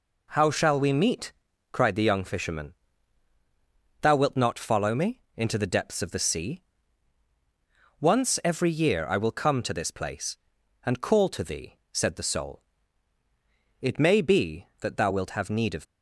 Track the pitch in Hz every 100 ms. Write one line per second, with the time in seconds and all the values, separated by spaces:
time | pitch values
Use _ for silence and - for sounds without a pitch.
0 | _ _ _ 147 156 - 160 143 139 139
1 | 220 - - _ _ _ _ - 123 98
2 | 107 98 92 92 - 78 73 _ _ _
3 | _ _ _ _ _ _ _ _ _ _
4 | 151 147 139 131 120 - - 107 104 117
5 | 196 254 _ - 113 110 101 101 - -
6 | 87 95 - 82 90 180 _ _ _ _
7 | _ _ _ _ _ _ _ _ _ _
8 | 151 226 262 - 170 165 175 156 156 87
9 | 76 98 110 - 156 135 - 85 82 -
10 | 73 67 - - _ _ _ _ - 123
11 | - 220 190 - 87 71 - _ _ -
12 | 107 80 92 82 71 - _ _ _ _
13 | _ _ _ _ _ _ _ _ 127 -
14 | 156 208 147 190 87 80 - _ 107 -
15 | 104 95 92 107 98 107 110 85 - _